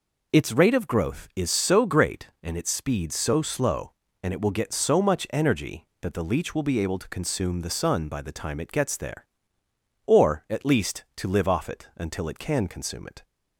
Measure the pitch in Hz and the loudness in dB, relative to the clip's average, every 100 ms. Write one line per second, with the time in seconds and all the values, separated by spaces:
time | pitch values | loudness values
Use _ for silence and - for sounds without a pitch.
0 | _ _ _ 151 - 113 190 262 202 113 | _ _ _ 4 4 4 6 4 2 0
1 | 71 - - - 87 - - 196 233 151 | 0 -6 -10 -4 -2 0 4 4 4 2
2 | 95 - - _ 82 82 - - - 113 | 0 -4 -18 _ -8 -6 -4 -4 -2 -2
3 | 80 - - 147 151 - 123 64 - _ | -2 -2 0 0 0 -2 0 0 -6 _
4 | _ _ 92 - 104 98 - - - 160 | _ _ -6 -2 0 0 -4 -2 2 4
5 | 202 180 - 139 156 82 67 - _ _ | 4 0 -2 2 2 2 -4 -12 _ _
6 | 87 87 82 131 - 156 143 123 98 95 | -6 -4 -2 -2 -2 -4 0 0 0 -2
7 | - - 87 - 92 87 87 - 165 113 | -6 -6 -6 -2 -2 -2 -4 -2 0 0
8 | 78 73 71 - 78 73 82 147 139 - | -2 -6 -8 -10 -8 -8 -4 -4 -2 -4
9 | 65 - _ _ _ _ _ _ _ _ | -8 -10 _ _ _ _ _ _ _ _
10 | - 220 92 78 _ 110 139 131 92 - | 4 6 6 2 _ -4 2 2 2 -8
11 | _ - 101 101 92 87 - - - - | _ -8 0 2 2 0 -2 -12 -14 -8
12 | 82 - 80 - - 143 95 - - 62 | -8 -4 -6 -6 -2 0 -2 -4 -10 -10
13 | 50 - _ _ _ | -14 -18 _ _ _